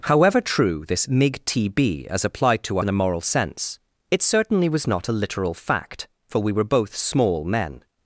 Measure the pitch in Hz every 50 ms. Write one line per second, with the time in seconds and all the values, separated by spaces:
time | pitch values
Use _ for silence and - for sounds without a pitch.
0 | - - 147 151 170 196 196 247 - - - - 123 95 82 76 78 - 92 -
1 | - - 131 127 139 143 131 - _ - - 127 107 101 101 - 139 110 80 69
2 | 62 - 92 95 - - - - 135 123 113 110 - - 101 92 95 101 95 98
3 | 95 92 87 85 85 - - 143 107 73 - - - - - _ _ _ _ _
4 | _ _ 185 185 - - - 220 214 _ 214 190 175 165 156 156 - 127 104 87
5 | - - 113 107 101 - - 101 95 87 82 - - - 131 92 - _ - -
6 | - _ _ _ _ _ - 113 104 107 101 104 104 104 139 127 107 98 - -
7 | - - - 143 123 101 87 78 76 87 104 113 95 76 67 62 _ _ _ _
8 | _